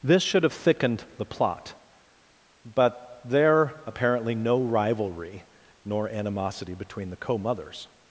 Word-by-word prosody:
This 175 +7 +6
should 185 -1 +3
have 160 - +4
thickened 130 - +2
the - - -5
plot, - - -3 0.9
but 125 +1 0
there 155 +4 +4
apparently 120 -3 0
no 115 +2 +1
rivalry 105 -7 -2 0.4
nor 105 +1 -3
animosity 100 -3 -5
between 100 0 -10
the 90 - -10
co - - -3
mothers. - - -6
120 Hz, 125 wpm, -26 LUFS, 105-130 Hz, 0.9 s, This